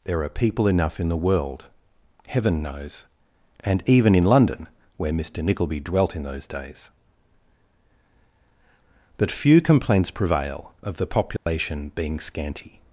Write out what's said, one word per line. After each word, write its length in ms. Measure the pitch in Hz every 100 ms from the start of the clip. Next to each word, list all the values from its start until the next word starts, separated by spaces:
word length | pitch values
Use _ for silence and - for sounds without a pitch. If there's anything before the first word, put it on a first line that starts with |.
There 180 | - 85
are 60 | 76
people 380 | - 113 107 104
enough 320 | 92 78 -
in 100 | 85
the 140 | 82
world, 420 | 90 92 69 67 - _ _ _ _ _
Heaven 380 | - 127 107 82
knows! 420 | 76 71 71 - - _ _ _ _ -
and 240 | - 92
even 300 | - 127 110
in 80 | 92
London 440 | 90 135 120 - 80 _ _ -
(where 160 | 78
Mister 300 | 80 78 -
Nickleby 380 | 80 98 82 78
dwelt 340 | 69 92 95
in 80 | 80
those 240 | 71 67 -
days) 440 | 71 80 - - _ _ _ _ _ _ _ _ _ _ _ _ _ _ _ _ _ _ _ _ _ _ -
but 160 | 101
few 280 | - 143 160
complaints 500 | 165 147 - 98 90
prevail, 640 | - 92 78 69 69 - _
of 160 | 104 85
the 100 | 90
population 840 | 113 - - - 82 - 76 73 -
being 240 | 76 78
scanty. 600 | - - 73 - - _ _